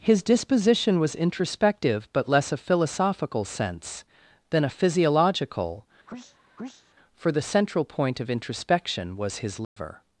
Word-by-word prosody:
His 220 -5 +4
disposition 230 -4 +3
was 155 -2 +1
introspective 175 - 0
but 135 -3 -1
less 140 +1 +3
a 150 - -1
philosophical 165 - -1
sense 90 -4 -7 0.5
than 160 -3 +2
a - - -2
physiological, 155 - +1 1.3
for 170 - -1
the 150 -1 -1
central 200 -2 +1
point 135 -4 -3
of 125 -1 -7
introspection 120 - -2
was 100 0 -5
his 105 -5 -8
liver. 110 - -12
155 Hz, 125 wpm, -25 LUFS, 115-185 Hz, 1.3 s, His